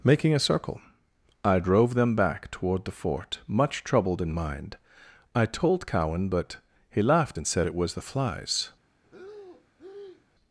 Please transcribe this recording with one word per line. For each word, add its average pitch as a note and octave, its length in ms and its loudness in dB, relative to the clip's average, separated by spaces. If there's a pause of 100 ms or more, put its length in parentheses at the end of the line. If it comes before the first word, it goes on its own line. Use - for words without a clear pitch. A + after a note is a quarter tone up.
Making D#3 300 4
a C#3+ 60 2
circle - 420 -2 (600)
I F#2+ 160 4
drove G2+ 340 4
them A#2+ 220 2
back F#2 340 0
toward F#2 360 -2
the - 120 -10
fort, - 480 -4
much B2 380 0
troubled F#2+ 360 2
in E2 140 -2
mind. D2+ 440 -6 (580)
I A#2 100 4
told F3 400 0
Cowan, E2+ 420 0
but F2+ 300 -2 (320)
he G#2 140 0
laughed C#3+ 340 2
and D2+ 100 -8
said F2 220 0
it E2 80 -4
was E2+ 200 -2
the - 140 -12
flies. - 600 -4 (1800)